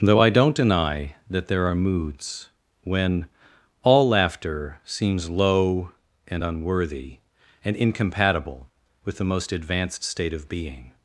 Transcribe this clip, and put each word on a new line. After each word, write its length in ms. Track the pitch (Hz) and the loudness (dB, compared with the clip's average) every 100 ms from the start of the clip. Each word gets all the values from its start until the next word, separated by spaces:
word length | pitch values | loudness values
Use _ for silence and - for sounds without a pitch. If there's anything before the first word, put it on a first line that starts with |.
Though 160 | 104 104 | 6 6
I 120 | 113 | 6
don't 260 | 110 147 | 6 4
deny 600 | 147 120 90 78 73 73 - _ | 2 2 2 0 -4 -8 -12 _
that 200 | 92 90 | -6 -2
there 180 | 95 90 | 0 0
are 80 | |
moods 760 | 87 95 92 78 71 - - - _ _ _ | 0 0 -2 -4 -8 -14 -14 -18 _ _ _
when 420 | 90 92 92 90 80 _ _ _ _ _ | -4 -2 0 -2 -4 _ _ _ _ _
all 260 | 127 135 135 | 4 6 6
laughter 720 | 104 90 - 85 76 73 - | 4 2 -2 -6 -6 -8 -12
seems 440 | - - 104 95 82 | -14 -2 0 0 -2
low 640 | 87 98 95 95 92 90 _ _ _ - | 0 2 4 2 -2 -6 _ _ _ -10
and 160 | 87 | -6
unworthy 800 | 85 82 82 92 85 69 65 65 _ _ _ _ | -4 -4 -4 -2 -4 -6 -14 -18 _ _ _ _
and 140 | 104 101 | -6 0
incompatible 920 | 117 110 110 98 98 82 73 67 67 _ _ _ - | -2 0 -4 2 2 2 -4 -16 -20 _ _ _ -10
with 100 | - | -4
the 80 | |
most 300 | 95 92 - | -2 -2 -2
advanced 500 | 90 80 90 90 - | -8 -4 -4 -4 -6
state 300 | - - 85 | -10 -6 -6
of 160 | 80 71 | -6 -8
being. 420 | 87 80 67 62 _ | -10 -10 -12 -20 _